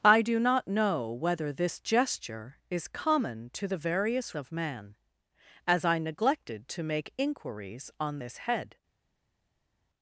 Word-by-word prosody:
I 215 Hz, +2 st, +10 dB
do 230 Hz, 0 st, +2 dB
not 250 Hz, +2 st, +4 dB
know 195 Hz, -, +1 dB
whether 155 Hz, +2 st, -1 dB
this 175 Hz, +4 st, -1 dB
gesture 135 Hz, -, 0 dB
is 175 Hz, -2 st, -2 dB
common 125 Hz, -, 0 dB
to 200 Hz, -, -3 dB
the 190 Hz, 0 st, -1 dB
various 195 Hz, +9 st, 0 dB
of 145 Hz, -2 st, -6 dB
man, 135 Hz, -12 st, -5 dB, 0.7 s
as 175 Hz, -1 st, +5 dB
I 170 Hz, -1 st, +5 dB
neglected 160 Hz, -, 0 dB
to 170 Hz, -, -4 dB
make 155 Hz, -1 st, -3 dB
inquiries 120 Hz, -, -4 dB
on 150 Hz, -1 st, -2 dB
this 125 Hz, -3 st, -9 dB
head. 240 Hz, 0 st, -2 dB
165 Hz, 140 wpm, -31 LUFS, -, 0.7 s, I